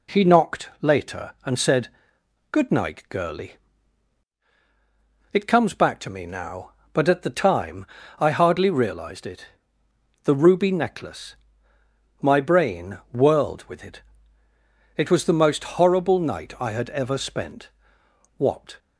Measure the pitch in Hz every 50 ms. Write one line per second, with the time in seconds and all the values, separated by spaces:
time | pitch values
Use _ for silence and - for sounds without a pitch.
0 | _ - - 202 202 175 175 170 - - - - - - - _ - 147 147 123
1 | - - - - 104 - - _ _ 139 127 - - - 139 127 113 - _ _
2 | _ _ _ _ _ _ _ _ _ _ - 311 277 - 175 123 92 78 78 -
3 | _ _ - 95 87 82 76 - - - - _ _ _ _ _ _ _ _ _
4 | _ _ _ _ _ _ _ _ _ _ _ _ _ _ _ _ _ _ _ _
5 | _ _ _ _ _ _ - 208 - - - 240 233 190 - _ 180 147 117 -
6 | - 127 95 95 87 85 95 92 87 80 90 92 - - _ _ _ _ _ 156
7 | 147 170 180 175 - 151 - - - 196 170 120 87 80 78 95 98 _ - -
8 | - - - - 151 156 147 - 170 170 175 175 190 202 180 131 120 101 87 85
9 | 80 80 95 - - 101 90 - - - _ _ _ _ _ _ _ _ _ _
10 | _ _ _ _ _ - 147 139 151 180 190 180 202 196 185 170 135 - _ -
11 | - 80 - - - - - _ _ _ _ _ _ _ _ _ _ _ _ _
12 | _ _ _ _ - 139 139 147 139 147 170 180 160 117 90 85 87 95 101 -
13 | _ _ - 120 131 147 156 151 123 87 - - - - 90 - - 101 - -
14 | _ _ _ _ _ _ _ _ _ _ _ _ _ _ _ _ _ _ _ -
15 | 151 - 180 156 - - 170 156 160 151 139 - - - - - 175 180 180 185
16 | 175 190 185 185 170 143 101 82 - - - - 123 117 107 - - - - 143
17 | 131 120 135 131 - - - - 90 76 - - - _ _ _ _ _ _ _
18 | _ _ _ _ _ _ _ _ 139 120 - - _ - - _ _ _ _